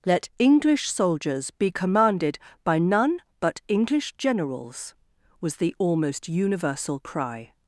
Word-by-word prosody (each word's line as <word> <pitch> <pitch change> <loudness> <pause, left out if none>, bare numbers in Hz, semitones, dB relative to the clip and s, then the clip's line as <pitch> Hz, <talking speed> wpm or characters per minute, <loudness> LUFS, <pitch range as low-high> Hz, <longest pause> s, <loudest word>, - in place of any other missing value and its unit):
"Let 180 -1 +2
English 290 +3 +5
soldiers 155 -6 -1
be 200 - 0
commanded 190 -3 +2 0.2
by 165 -2 +2
none 220 - +3 0.2
but 165 -2 -1
English 230 +8 +1
generals," 145 - -4 0.5
was 160 -4 -4
the 170 -1 -1
almost 165 -6 -1
universal 165 -6 -2
cry. 120 -6 -7
175 Hz, 115 wpm, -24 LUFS, 150-215 Hz, 0.5 s, English